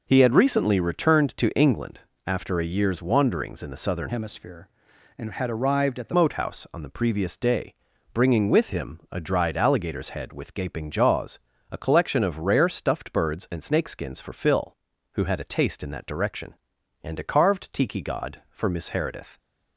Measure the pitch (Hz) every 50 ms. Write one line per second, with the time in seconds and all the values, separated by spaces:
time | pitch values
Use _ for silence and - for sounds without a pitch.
0 | _ _ 135 131 131 123 117 165 254 277 - 110 - 107 104 92 87 87 82 -
1 | - 160 160 156 147 135 - - - 110 - - 151 147 110 78 - - - -
2 | _ _ _ _ _ 95 95 90 - - 92 87 85 85 87 101 101 98 90 85
3 | 87 85 107 139 143 127 92 78 60 50 57 - - 73 67 - - 101 90 82
4 | 78 67 - 117 110 107 - - - 92 87 85 90 _ _ _ _ _ _ _
5 | _ _ _ - 120 107 - - 131 120 113 110 127 135 139 139 143 139 123 127
6 | 117 _ - 175 170 147 - - 58 50 - - - - - 82 76 69 _ -
7 | 117 120 107 101 95 87 - - - 120 123 85 - - _ _ _ _ _ _
8 | _ _ _ 113 127 131 123 110 104 101 143 214 233 - - 82 67 58 78 -
9 | - _ - 90 80 80 92 90 87 82 73 80 98 131 143 110 82 85 71 67
10 | 69 - - 76 65 60 - 71 71 - _ - 92 87 - 82 78 76 - 104
11 | 120 131 95 67 52 50 - - _ _ _ _ _ _ - - - - 143 165
12 | 175 - - 131 107 90 76 76 80 95 104 131 165 185 - - _ 139 143 -
13 | - - - 101 85 78 78 90 - _ 87 80 - - 147 160 156 - - -
14 | - 67 65 - - - 143 - - 151 139 - - - _ _ _ _ _ _
15 | _ _ _ - 92 85 95 73 76 _ - - 147 110 - - - 71 71 62
16 | - - 76 80 98 110 - - - - - _ _ _ _ _ _ _ _ _
17 | - 78 80 78 - - - 147 165 196 202 190 - - - - 135 - - 98
18 | 73 - 65 50 - 67 71 - _ _ _ - - 98 87 - - - - 95
19 | 78 67 - - - - - _ _ _ _ _ _ _ _